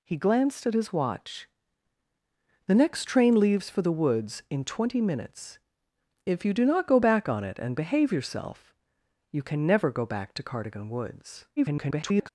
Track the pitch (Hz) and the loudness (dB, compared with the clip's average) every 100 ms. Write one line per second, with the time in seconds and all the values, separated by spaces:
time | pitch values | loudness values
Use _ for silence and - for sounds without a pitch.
0 | _ 156 190 233 277 - 240 220 214 170 | _ -2 2 2 2 -2 -2 -2 -2 -2
1 | 131 92 - - - _ _ _ _ _ | -2 -4 -10 -16 -16 _ _ _ _ _
2 | _ _ _ _ _ _ - 202 320 - | _ _ _ _ _ _ 2 4 4 2
3 | - 262 240 226 202 202 - - 175 160 | 0 4 6 6 4 2 -2 -2 0 2
4 | 151 113 107 - _ 139 131 - 233 247 | 2 2 -2 -14 _ -6 -4 -4 -2 0
5 | 214 135 101 - - - _ _ _ _ | -2 -2 -8 -16 -20 -20 _ _ _ _
6 | _ _ - 175 208 202 247 359 359 254 | _ _ -6 -2 -2 2 2 2 4 4
7 | 226 220 - 107 98 - 120 123 160 294 | 6 2 0 -4 -4 -6 -6 -4 -2 2
8 | 294 160 - 98 - - _ _ _ _ | 2 0 -4 -10 -10 -14 _ _ _ _
9 | _ _ _ 147 - 147 151 208 151 123 | _ _ _ -8 -4 -2 2 2 2 -2
10 | 113 104 95 - - 120 107 101 107 120 | -4 -6 -8 -12 -8 -8 -8 -10 -8 -8
11 | 117 - - - _ - 262 147 139 151 | -8 -12 -20 -20 _ -2 -2 0 -2 -4
12 | - 202 - | 0 0 0